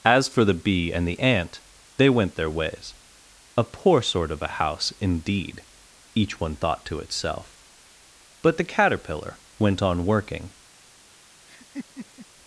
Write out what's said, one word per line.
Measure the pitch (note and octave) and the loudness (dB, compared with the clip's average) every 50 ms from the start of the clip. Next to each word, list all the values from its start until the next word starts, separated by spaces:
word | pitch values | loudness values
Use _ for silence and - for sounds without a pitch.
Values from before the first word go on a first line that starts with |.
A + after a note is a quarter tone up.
| - | 6
As | A2+ A#2+ C3+ C3 | 6 6 6 4
for | - - B2 A2+ | 2 2 4 4
the | G2 F#2 | 4 2
bee | E2 - G#2 F#2+ F2+ E2+ E2 | 2 2 0 2 2 0 0
and | E2 E2+ F2 | 0 0 -2
the | F2 F2 - | -2 -2 0
ant | - C3 B2 F#2 F2 - - - - - - - - - - | 0 2 2 0 -2 -6 -12 -20 -20 -20 -20 -20 -20 -14 0
they | - C3+ C#3 | 4 4 4
went | B2+ A#2+ G2+ E2+ - | 6 4 2 0 0
their | - D#2+ D#2+ | -2 -4 -2
ways.' | D#2 D#2+ D#2 D#2+ - - - - - - - - - - - - - - - - - | -2 -2 -4 -4 -6 -10 -16 -20 -20 -20 -20 -20 -20 -20 -20 -20 -20 -20 -20 -4 -2
'A | - A#2 | -2 -2
poor | - - - - G3 F3 B2+ | -2 -6 0 2 4 4 4
sort | G#2 - - F#2 E2 D2+ | 2 0 -2 -2 -2 -2
of | D#2 D2+ | -4 -6
a | D#2+ - - | -6 -8 -4
house | - E2 D2+ D2+ - - - - - | -4 -4 -4 -2 -4 -6 -8 -6 -2
indeed,'' | G#2+ F#2 F2+ E2 D#2 - G2+ G2 E2+ - - - - - - - - - - - - - - | -2 0 0 0 -2 -2 -4 -2 -4 -8 -12 -16 -20 -20 -20 -20 -20 -20 -20 -20 -20 -6 -2
each | A#2 G2+ G2 - - | -2 -2 -2 -2 -6
one | E2+ D#2+ D2+ | -6 -6 -4
thought | - - E2 - - - | -4 -2 -2 -2 -4 -6
to | - E2+ D2 | -10 -8 -8
itself. | - - - - - D#2+ D#2 - - - - - - - - - - - - - - - - - - - - - | -8 -8 -10 -6 -6 -6 -8 -8 -12 -16 -20 -20 -20 -20 -20 -20 -20 -20 -20 -20 -20 -20 -20 -20 -20 -20 -20 0
But | - D#3+ D#3+ | 0 0 0
the | - F3 | 0 -6
caterpillar | - - - G#3 F3+ A2+ F2 - - D#2 D2+ - - - - - - - - | -2 2 2 2 2 2 -2 -4 -8 -8 -8 -8 -12 -16 -16 -20 -20 -4 0
went | G#2+ G2+ G2 F2+ G#2 | 2 2 2 2 2
on | F#2 F2 F2 F2 | 0 2 0 2
working. | F#2+ G#2+ G#2+ F#2+ - - D#2+ - G2 - - - - - - - - - - - - - - - - - - - - - - - - - D4 - - - C#4 G#3+ - - - - - - - - | 2 0 0 0 -4 -12 -12 -12 -14 -18 -20 -20 -20 -20 -20 -20 -20 -20 -20 -20 -20 -20 -20 -20 -20 -20 -20 -20 -20 -20 -20 -20 -16 -14 -16 -14 -14 -16 -18 -18 -18 -20 -20 -20 -20 -20 -20 -20